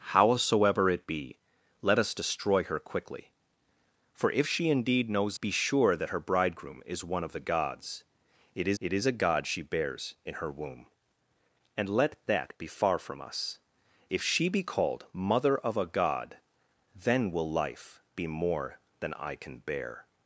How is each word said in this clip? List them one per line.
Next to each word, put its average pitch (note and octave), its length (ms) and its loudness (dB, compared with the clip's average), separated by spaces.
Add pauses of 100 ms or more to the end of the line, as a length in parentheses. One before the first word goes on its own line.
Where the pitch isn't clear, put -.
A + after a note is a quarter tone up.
Howsoever G#2 880 6
it F2 180 -2
be, C#2+ 300 -6 (440)
let G2+ 160 4
us A2+ 160 0
destroy G2 520 0
her D#2 140 -4
quickly. - 520 -10 (800)
For - 180 2
if C#3+ 140 2
she E3 240 0
indeed B2 400 2
knows G#2 320 0
be G#2+ 80 -2
sure G#2+ 480 2
that D#2 120 -4
her F2+ 100 -2
bridegroom F2 680 0
is F2 180 -8
one F2 200 -2
of D#2 100 -8
the D#2+ 60 -6
gods: C#2+ 640 -4 (500)
it F#2 140 -2
is G2+ 120 0
it F2+ 140 -2
is G2 120 0
a C3+ 80 2
god E2+ 340 0
she - 160 -6
bears D2 520 -4 (100)
in D2+ 120 -10
her D#2+ 140 -6
womb. C2+ 360 -10 (920)
And G2+ 140 -2
let B2+ 260 0 (100)
that E2 300 0
be E2+ 100 -10
far F#2 320 2
from C#2 220 -10
us! - 380 -10 (500)
If - 140 0
she - 260 0
be F#3+ 140 0
called D#2 500 -2
mother A2+ 460 2
of A2+ 180 -2
a G2 100 0
god, D2 520 0 (580)
then A#2 340 0
will E2 200 -2
life D2+ 520 -4 (140)
be F2 100 -4
more D#2+ 540 -2 (200)
than E2 140 -4
I - 220 -8
can B1+ 220 -14
bear." B1 480 -8 (200)